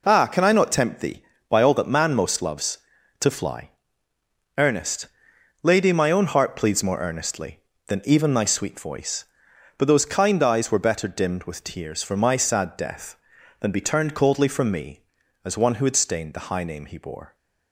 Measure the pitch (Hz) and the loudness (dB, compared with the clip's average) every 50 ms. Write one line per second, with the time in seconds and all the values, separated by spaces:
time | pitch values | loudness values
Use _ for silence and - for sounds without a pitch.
0 | _ 190 214 190 127 110 - 180 180 202 220 214 - - - - 123 107 - - | _ 4 4 4 4 2 2 2 4 4 4 4 4 2 2 0 0 0 -2 -6
1 | - 71 - - _ _ _ _ _ _ 113 110 120 139 139 120 92 - 127 147 | -8 -8 -8 -10 _ _ _ _ _ _ 4 6 6 6 4 4 0 0 0 2
2 | 160 160 139 113 92 - - - 92 80 76 71 - - - _ _ _ _ _ | 2 2 2 0 0 0 -2 -4 -4 -6 -6 -6 -8 -8 -8 _ _ _ _ _
3 | _ _ _ _ - 139 - - - 73 58 58 62 - _ _ _ _ _ _ | _ _ _ _ 0 0 0 0 -6 -6 -6 -8 -14 -18 _ _ _ _ _ _
4 | _ _ _ _ _ _ _ _ _ _ _ - 147 143 117 87 - - - - | _ _ _ _ _ _ _ _ _ _ _ 0 2 2 2 -2 -6 -6 -8 -8
5 | - - _ _ _ _ _ _ _ _ _ _ - 165 180 196 185 190 175 165 | -10 -18 _ _ _ _ _ _ _ _ _ _ 2 4 4 4 4 4 4 4
6 | 151 151 170 196 202 156 - 147 131 - - - - 107 98 - - 95 92 - | 4 4 4 2 2 2 4 2 2 2 0 0 0 0 0 0 -2 -2 -4 -2
7 | 85 87 82 80 82 - - - 78 - 82 _ _ _ _ _ _ - 101 95 | -4 -6 -6 -6 -8 -8 -8 -8 -12 -12 -14 _ _ _ _ _ _ -6 -6 -4
8 | - 139 147 151 156 151 135 117 104 - - - 104 98 - - - 80 71 - | 2 2 2 4 4 2 0 0 0 0 -2 -4 -4 -8 -10 -12 -12 -10 -10 -10
9 | - - - - - _ _ _ _ _ _ _ - _ _ - 135 135 151 143 | -8 -8 -10 -10 -12 _ _ _ _ _ _ _ -20 _ _ -2 2 4 4 4
10 | - - - - 196 208 202 175 147 123 113 113 113 - 110 98 90 113 107 - | 4 0 0 2 2 2 2 2 2 2 2 0 0 0 -2 0 2 0 0 0
11 | - 98 87 - 95 90 90 90 - - 87 - _ - - 92 82 78 80 - | -4 -8 -2 -2 -2 -2 -2 -6 -8 -10 -12 -12 _ -12 -10 -10 -10 -8 -8 -8
12 | - - 101 101 110 123 131 127 - - 117 101 92 85 - - 80 - - - | -6 -4 -2 0 2 0 2 0 0 0 0 -2 -2 -4 -6 -8 -8 -8 -8 -12
13 | - - - _ _ _ _ - - - _ _ - 104 92 98 - - - 156 | -16 -18 -18 _ _ _ _ -20 -20 -20 _ _ -4 -2 -2 -2 -2 0 -2 0
14 | 156 151 143 - 143 139 139 - 143 135 - - 135 110 95 80 67 71 - _ | -2 -2 0 2 2 2 4 2 0 0 2 -2 -2 0 -2 -4 -6 -10 -16 _
15 | _ _ _ _ _ _ _ _ _ 95 - 104 113 123 120 101 135 135 127 - | _ _ _ _ _ _ _ _ _ -8 -2 0 0 0 2 0 -2 0 0 0
16 | - - 92 82 80 78 71 87 - - 98 92 87 85 78 73 71 - - - | -2 -2 -4 -6 -6 -10 -12 -12 -8 -6 -6 -6 -4 -6 -10 -12 -12 -14 -16 -14
17 | - 67 62 - - - _ _ _ _ _ _ _ _ | -14 -14 -14 -14 -16 -20 _ _ _ _ _ _ _ _